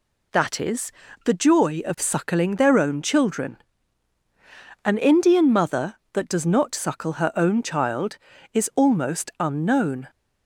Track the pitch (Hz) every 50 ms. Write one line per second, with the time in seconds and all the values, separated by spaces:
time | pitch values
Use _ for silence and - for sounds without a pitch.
0 | _ _ _ _ _ _ - - 147 - - - - - 226 247 - - _ -
1 | - - - _ _ - 214 175 - 285 330 339 233 151 156 165 - - - -
2 | - - - 170 - - 180 170 175 185 202 196 269 277 277 214 147 143 143 147
3 | 147 - - 302 277 202 - - 135 - 120 _ _ _ _ _ _ _ _ _
4 | _ _ _ _ _ _ _ _ _ _ - - - - - _ _ 208 202 214
5 | - 277 302 349 349 359 359 359 330 277 226 202 175 - - 127 131 117 - _
6 | _ _ - 196 190 - - 175 151 170 180 262 294 - - - - 165 - _
7 | - 160 156 - 170 156 - 185 170 175 202 233 220 - 165 151 131 120 117 123
8 | 175 214 - _ _ _ - - - _ _ 220 220 - _ - 269 277 240 170
9 | 131 123 165 - - - _ _ 175 151 139 147 156 196 262 277 247 147 131 127
10 | 131 - _ _ _ _ _ _ _